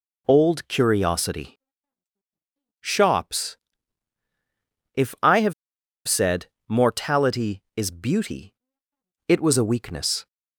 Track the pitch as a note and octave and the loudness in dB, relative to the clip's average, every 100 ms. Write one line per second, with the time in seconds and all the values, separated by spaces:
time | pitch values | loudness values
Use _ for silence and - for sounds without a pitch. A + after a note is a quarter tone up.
0 | _ _ - C#3+ D#3+ D#3+ - - A#2+ G#2 | _ _ 4 4 4 0 -6 0 2 2
1 | F2+ E2+ - D#2+ C#2+ _ _ _ _ _ | 0 -2 -4 -8 -12 _ _ _ _ _
2 | _ _ _ _ _ _ _ _ - - | _ _ _ _ _ _ _ _ -8 2
3 | G3 G#2 - - - - _ _ _ _ | 2 2 -2 -8 -8 -14 _ _ _ _
4 | _ _ _ _ _ _ _ _ _ - | _ _ _ _ _ _ _ _ _ -4
5 | C3 - D3+ G3 G#3+ - _ _ _ _ | -4 0 2 4 2 -4 _ _ _ _
6 | - - F#2+ F2+ - _ _ A2+ A#2+ - | -6 0 0 0 -6 _ _ 2 2 0
7 | - C#3+ C3+ B2 A2 G2 _ - G2 F2 | -2 0 0 -2 -6 -8 _ -8 -8 -6
8 | A2 G3 - C2+ F#2 _ _ _ _ _ | -4 -4 -4 -12 -14 _ _ _ _ _
9 | _ _ - E3+ D#3 C3 G#2+ A#2+ - D#2 | _ _ 0 2 2 2 0 -2 -4 -8
10 | - - - _ _ | -6 -6 -10 _ _